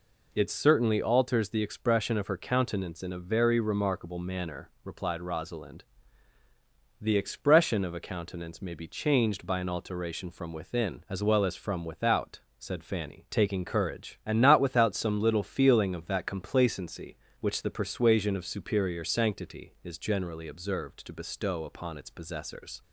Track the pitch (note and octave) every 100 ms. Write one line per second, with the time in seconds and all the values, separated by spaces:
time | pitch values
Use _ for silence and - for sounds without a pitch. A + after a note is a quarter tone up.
0 | _ _ _ G#2+ G2+ - D3 C#3+ A#2 G#2+
1 | G2 B2 B2 A#2+ G#2 A2 G#2+ - A#2+ A2+
2 | - A2 G2 F#2+ - B2+ B2 G2+ F2+ E2
3 | F#2 F2+ F2+ A2 A#2+ A#2 G#2+ G#2 G2+ F#2
4 | E2+ F2 F2 F#2 E2+ C#2+ E2 _ F#2+ -
5 | F#2 E2+ F2 E2+ E2 D#2+ D2 C#2+ - -
6 | _ _ _ _ _ _ _ _ _ _
7 | G#2 G2+ - - C#3+ D#3+ - G#2 F2+ E2+
8 | - F2+ E2+ F2 E2 D#2+ F#2 E2+ E2 -
9 | D3 C#3 A2+ G2+ F#2 F#2 F2+ F2 - F2+
10 | F2 E2 F2 - E2+ D#2+ - A#2+ G2+ C2+
11 | - F#2 G#2 G#2+ F#2+ - - F2+ E2 -
12 | A#2+ G2+ - - _ _ - F2 - F2+
13 | D2+ - - - G#2 F#2+ F2 A2 F2+ C#2+
14 | - - G#2+ A2 C3 C#3 C3+ B2 A#2 -
15 | A2 G#2 A2 A2 G2 - C3+ A#2 G2 F2
16 | - F#2+ - G2 - C3 B2 - E2+ -
17 | D#2 - _ _ G#2+ - G#2 - G2+ -
18 | A#2 A2+ G2+ G2 - G2+ - G#2+ F#2+ E2+
19 | E2 - A2+ G#2 F2 D2 - _ F2+ E2
20 | - G2+ F2+ E2 D#2+ D2+ F#2 F#2 D2 -
21 | - E2 E2 - G2+ F2 D#2 - E2+ D2+
22 | - - E2 E2 - - - - _